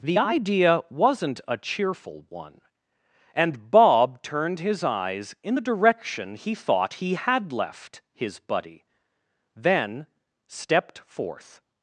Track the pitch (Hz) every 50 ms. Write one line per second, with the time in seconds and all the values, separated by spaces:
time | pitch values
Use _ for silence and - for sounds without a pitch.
0 | 127 147 180 202 262 311 349 320 214 190 202 190 180 170 170 170 - _ 120 147
1 | 202 254 285 - 180 147 123 - - - 120 107 - - - - 202 190 180 -
2 | - 92 76 76 76 _ 87 85 78 76 73 _ _ _ _ _ _ _ _ _
3 | _ _ _ _ _ _ _ 147 165 170 147 117 107 113 160 214 233 196 131 113
4 | 123 127 127 - - - 147 147 156 170 185 165 160 208 214 165 175 143 113 98
5 | 92 95 95 101 104 - - _ - 196 247 294 226 254 233 190 202 226 226 226
6 | - - - - 98 95 104 107 - 214 226 - - - 113 92 92 98 - -
7 | 185 180 185 165 - 247 254 262 208 165 127 110 95 80 - - - - - -
8 | _ _ _ _ 123 104 - - _ - 110 92 85 82 82 78 _ _ _ _
9 | _ _ _ _ _ _ _ _ _ _ _ 113 113 175 190 160 117 101 107 135
10 | 156 _ _ _ _ _ _ _ _ _ - - - - 156 175 - - _ -
11 | - _ _ - 117 87 73 - - - - _ _ _ _ _